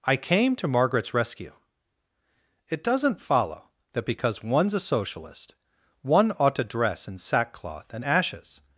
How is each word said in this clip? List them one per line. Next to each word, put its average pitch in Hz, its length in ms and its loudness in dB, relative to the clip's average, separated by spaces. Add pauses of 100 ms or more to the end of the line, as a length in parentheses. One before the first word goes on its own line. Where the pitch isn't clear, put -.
I 135 140 2
came 233 380 2
to 175 120 -4
Margaret's 123 460 2
rescue. 107 400 -2 (1160)
"It 156 140 -6
doesn't 254 380 0
follow 101 480 0 (240)
that 117 100 -2
because 113 380 -2
one's 147 320 2
a 202 60 -2
socialist - 760 -4 (480)
one 190 380 4
ought 139 160 4
to 127 80 0
dress 110 440 -2
in 95 120 -10
sackcloth - 720 -4
and 113 100 -10
ashes." 143 600 -4 (160)